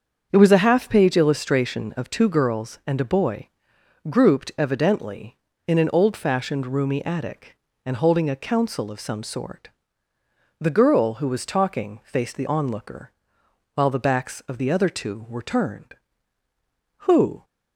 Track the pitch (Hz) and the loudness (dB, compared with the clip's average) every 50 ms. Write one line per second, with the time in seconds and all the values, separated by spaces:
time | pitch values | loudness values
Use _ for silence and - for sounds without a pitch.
0 | _ _ _ _ _ _ - 196 202 185 202 185 190 233 240 247 - - - 214 | _ _ _ _ _ _ 8 8 8 8 8 6 6 2 2 0 0 2 4 4
1 | 190 185 - 175 156 147 147 - - - 143 131 123 - - 120 117 107 - - | 4 4 4 4 2 2 2 0 -2 -2 0 0 0 -2 -6 -8 -8 -8 -8 -8
2 | 123 - - - 226 214 160 156 135 120 113 110 110 - - _ _ - 139 131 | -8 -8 0 0 0 2 2 0 0 0 -2 -4 -8 -12 -16 _ _ -6 -4 -4
3 | 135 113 180 196 185 127 101 104 - _ _ _ _ _ _ _ _ _ _ _ | -2 0 0 0 0 -2 -4 -6 -12 _ _ _ _ _ _ _ _ _ _ _
4 | _ 156 135 240 262 202 139 - - - _ - 151 123 135 113 147 185 214 - | _ -2 2 4 6 6 4 4 -2 -10 _ -4 -2 -2 0 0 2 2 2 0
5 | - 104 98 - - 107 _ _ _ _ _ _ _ - 165 165 160 - - 170 | -4 -12 -12 -12 -16 -18 _ _ _ _ _ _ _ 0 2 2 2 2 4 4
6 | 190 220 208 - - 151 127 127 - - 147 139 131 127 131 139 139 139 139 139 | 2 2 0 -2 -2 -2 -2 -2 -2 -4 -6 -6 -6 -4 -2 -2 -2 -2 -2 -4
7 | - - 170 170 - 95 - _ - - _ _ _ _ _ _ _ 131 127 110 | -4 -4 -6 -6 -6 -8 -12 _ -20 -20 _ _ _ _ _ _ _ -8 -4 0
8 | 156 165 170 170 165 147 135 - - - 233 226 233 220 - - 110 104 107 - | 2 2 2 2 0 -2 -4 -6 -6 -2 -2 -2 -2 -2 -4 -8 -8 -8 -10 -12
9 | - - 110 104 110 - - 127 - - - _ - - _ _ _ _ _ _ | -8 -8 -8 -8 -8 -8 -10 -10 -10 -10 -14 _ -20 -20 _ _ _ _ _ _
10 | _ _ _ _ _ _ _ _ _ _ _ _ 151 165 139 208 240 294 302 139 | _ _ _ _ _ _ _ _ _ _ _ _ -4 0 2 4 4 4 4 4
11 | 113 113 113 - 147 135 127 120 - - - 190 196 185 - - 104 104 104 107 | 2 0 -2 -4 -4 -4 -4 -4 -6 -4 -2 -2 -2 0 -2 -8 -8 -8 -12 -18
12 | _ _ - 131 120 - - - 135 - 147 156 143 131 110 - - - - - | _ _ -4 -4 -4 -4 -6 -8 -4 -2 -2 -2 -2 -2 -4 -8 -10 -14 -16 -16
13 | - - _ _ _ _ _ _ _ _ _ _ _ _ _ - 143 139 127 127 | -16 -20 _ _ _ _ _ _ _ _ _ _ _ _ _ 0 0 0 0 0
14 | - 139 131 127 127 - - - - - 131 113 131 127 165 190 196 170 - - | 0 0 0 0 -2 -6 -16 -14 -12 -12 -8 -4 -2 -2 0 0 0 -2 -2 -4
15 | - 113 101 113 113 113 117 120 - - - 254 196 120 101 - - _ - _ | -8 -8 -8 -8 -12 -12 -12 -12 -8 -2 -2 -2 -2 -2 -6 -12 -16 _ -20 _
16 | _ _ _ _ _ _ _ _ _ _ _ _ _ _ _ _ _ _ _ _ | _ _ _ _ _ _ _ _ _ _ _ _ _ _ _ _ _ _ _ _
17 | - - 359 294 233 170 - - _ _ _ _ _ _ _ | 0 4 4 4 4 2 -2 -12 _ _ _ _ _ _ _